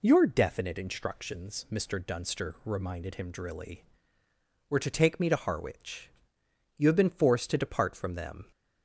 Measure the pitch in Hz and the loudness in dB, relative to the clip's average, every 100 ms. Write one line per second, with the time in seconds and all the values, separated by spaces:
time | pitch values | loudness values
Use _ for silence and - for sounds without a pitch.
0 | 208 339 269 - 95 - 92 87 95 - | 8 6 6 4 2 0 -4 -4 -8 -6
1 | 98 - - 95 95 - - 107 - 98 | -8 -8 -10 -10 -8 -12 -6 -6 -4 -4
2 | 92 87 87 - 82 - 110 98 92 87 | -4 -6 -6 -6 -6 -6 -6 -4 -4 -6
3 | 92 - 90 87 87 80 82 87 _ _ | -8 -8 -10 -8 -8 -10 -12 -14 _ _
4 | _ _ _ _ _ _ _ 143 139 - | _ _ _ _ _ _ _ 0 0 2
5 | 160 - 170 156 - 80 76 - - - | 2 2 0 0 0 -4 -6 -12 -16 -16
6 | - _ _ _ _ _ _ - 147 165 | -18 _ _ _ _ _ _ 2 4 4
7 | 190 - 143 120 - 143 135 - 95 - | 2 4 4 4 2 -2 -2 0 -2 -2
8 | 92 87 85 - - _ _ _ | -8 -6 -8 -12 -18 _ _ _